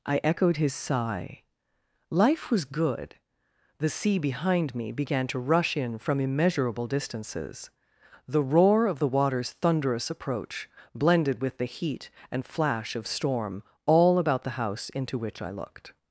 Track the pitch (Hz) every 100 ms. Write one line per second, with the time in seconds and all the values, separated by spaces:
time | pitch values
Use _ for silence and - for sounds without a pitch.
0 | - 143 151 165 180 151 147 - - 131
1 | 113 98 - - _ _ _ _ _ _
2 | _ 165 233 320 - 214 135 139 160 117
3 | 73 - _ _ _ _ _ _ 151 -
4 | 208 190 139 123 180 180 156 117 113 120
5 | 139 135 127 127 123 165 165 151 123 110
6 | - 139 135 135 175 156 123 113 120 139
7 | - 113 107 - 67 - - _ _ _
8 | _ - - 151 135 160 190 214 226 143
9 | 143 135 139 127 123 - 170 160 139 117
10 | - - - 120 - - - - - 120
11 | 147 175 143 113 131 - 127 - 165 -
12 | - - - 135 - - 151 113 107 117
13 | 110 - 143 127 104 98 - _ - 160
14 | 175 180 165 131 139 123 110 104 - 143
15 | 131 123 110 - 90 98 - - - _
16 | _